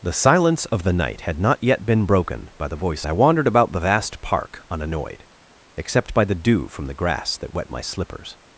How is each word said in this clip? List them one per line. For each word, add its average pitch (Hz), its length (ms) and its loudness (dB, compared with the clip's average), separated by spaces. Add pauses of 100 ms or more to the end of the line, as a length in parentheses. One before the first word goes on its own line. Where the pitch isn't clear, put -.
The 92 100 -2
silence 165 520 4
of 104 160 -2
the 90 120 2
night 71 280 0
had 78 180 -6
not 113 220 2
yet 117 240 0
been 110 200 2
broken 87 520 0
by 73 100 -6
the 73 80 -6
voice 78 300 -4
I 76 60 -2
wandered 139 360 4
about 117 240 4
the 90 80 -2
vast 101 420 0
park - 480 -4
unannoyed, 78 560 -6 (500)
except - 380 -2
by 110 100 4
the 98 100 0
dew 87 340 2
from - 180 -10
the 67 80 -8
grass 80 440 -4
that - 160 -12
wet - 160 -6
my 60 120 -8
slippers. - 560 -10 (200)